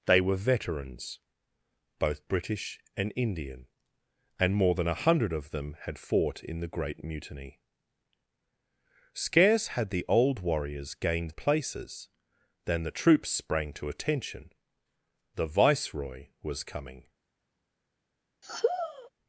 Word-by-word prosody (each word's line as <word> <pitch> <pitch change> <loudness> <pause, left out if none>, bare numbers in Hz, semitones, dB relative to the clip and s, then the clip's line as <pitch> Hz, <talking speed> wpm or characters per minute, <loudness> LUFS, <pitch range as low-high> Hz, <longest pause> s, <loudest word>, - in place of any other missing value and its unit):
They 90 - +9
were 95 +1 +2
veterans, 85 - -2 0.8
both 75 0 -1
British 95 +3 -3 0.2
and 100 +2 -1
Indian, 75 - -4 0.7
and 95 +1 +4
more 95 -3 +5
than 90 -1 -1
a 85 -1 -1
hundred 160 - +4
of 75 -1 -5
them 75 0 -6
had - - -8
fought - - 0
in 85 0 -7
the 85 - -4
Great - - -5
Mutiny. 75 -3 -10 1.5
Scarce 210 +6 +6
had 110 -5 -3
the 90 -2 -2
old 125 +1 +4
warriors 75 -5 -3
gained 85 -1 -1
places 145 - -2 0.6
than 85 -1 0
the 80 - -4
troops 165 -2 +5
sprang 75 -2 -1
to 75 - -6
attention: 150 - -4 0.8
the 80 - -2
Viceroy 75 - +2 0.2
was - - -4
coming. 65 -3 -11
85 Hz, 115 wpm, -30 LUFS, 75-110 Hz, 1.5 s, They